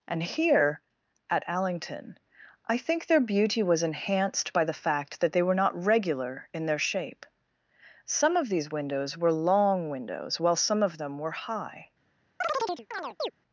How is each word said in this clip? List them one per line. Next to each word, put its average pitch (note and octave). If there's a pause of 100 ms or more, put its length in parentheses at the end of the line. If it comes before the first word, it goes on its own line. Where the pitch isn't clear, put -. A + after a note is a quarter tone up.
And E3
here, F#3 (480)
at D#3+
Allington, F3+ (480)
I A#3+
think E4
their D#4+
beauty G#3+
was F3
enhanced F#3+
by E3+
the D#3
fact D3
that E3
they F3
were F#3
not F#3
regular D#3
in D#3+
their D3+
shape. - (800)
Some E4
of D4+
these D#3+
windows C#3+
were E3+
long F3+
windows, G#2+
while E3+
some G#3+
of E3
them C#3+
were D#3
high. - (1600)